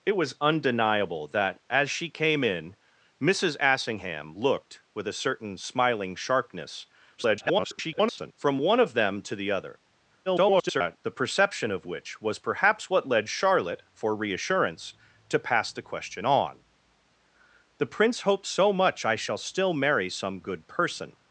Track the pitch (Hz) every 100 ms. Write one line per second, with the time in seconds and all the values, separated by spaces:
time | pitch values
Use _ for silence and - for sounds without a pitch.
0 | - 202 143 - 147 160 135 120 110 107
1 | 95 82 76 107 95 90 _ 127 143 -
2 | 170 - 160 151 120 87 80 101 _ _
3 | _ _ 147 190 185 143 139 131 - 107
4 | 92 78 73 85 131 92 _ - _ 107
5 | 101 - 135 131 107 92 - 131 123 113
6 | 95 87 - 131 123 92 71 - - _
7 | - - 117 104 - 185 185 - 160 156
8 | 220 - 71 _ 143 135 156 240 196 117
9 | 101 101 - 104 98 95 73 - _ _
10 | _ _ 190 180 202 190 - - 87 -
11 | 113 - 123 - 196 - 117 92 87 80
12 | - - 107 104 113 101 196 220 - 185
13 | 135 113 107 - 190 180 87 87 _ _
14 | 110 107 107 90 - 185 110 82 - -
15 | _ _ _ 151 - 117 101 - - 85
16 | - - 113 135 82 65 _ _ _ _
17 | _ _ _ _ _ _ _ _ 139 -
18 | 220 233 196 196 - - 202 190 185 -
19 | 113 110 - 104 - - 190 156 139 135
20 | 92 - 98 95 98 87 - - 170 -
21 | 82 _ _